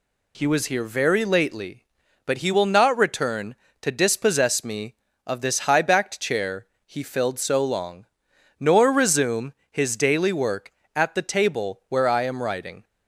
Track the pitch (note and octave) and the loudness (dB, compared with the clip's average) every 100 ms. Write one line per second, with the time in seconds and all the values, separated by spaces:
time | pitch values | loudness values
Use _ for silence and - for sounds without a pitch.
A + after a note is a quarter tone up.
0 | _ _ _ - D3 D3+ - B2+ A2+ B2 | _ _ _ -4 0 0 0 -4 -4 0
1 | C#3+ G3+ G#3+ F#3 C#3+ G#2+ G2 - _ _ | 2 2 2 2 2 -4 -12 -14 _ _
2 | _ _ - C3 F3+ F#3+ G3+ G3 B3+ A#3+ | _ _ -6 -2 2 2 4 4 4 4
3 | F#3 - C3 A2+ G#2 - _ _ - B2 | 0 0 -4 -4 -8 -14 _ _ -8 0
4 | F#3+ - A3 D3 B2 - A#2+ G#2+ A2 _ | 0 2 0 2 0 0 -6 -8 -10 _
5 | _ _ - B2+ C3 - - D3 E3 F#3 | _ _ -10 -4 -2 -2 2 2 4 2
6 | G3+ - - A#2 F#2+ F#2+ _ _ _ D3 | 0 -10 -4 -2 -2 -8 _ _ _ -12
7 | C3+ C3+ B2 C3 - C3+ C3+ A2 F2 F2 | -8 -2 -2 -2 -2 0 0 -4 -6 -14
8 | _ _ _ _ _ _ C#3+ F#3+ B3+ C4+ | _ _ _ _ _ _ 4 6 4 4
9 | A#3 D3 B2+ A2+ C3 _ _ - C3+ A#2 | 2 2 0 -2 -6 _ _ -4 -4 0
10 | C#3 D3+ F#3+ E3+ B2 G2 - _ _ D3+ | 0 2 0 -2 -2 -4 -10 _ _ -2
11 | E3 G3 - G3 G3+ B2+ G2+ F#2+ _ C3 | -2 -2 -4 -2 0 -2 -8 -10 _ 0
12 | B2+ A#2+ B2+ B2+ A#2+ F#2+ F2+ F#2 _ _ | 2 0 -2 -4 -4 -6 -10 -18 _ _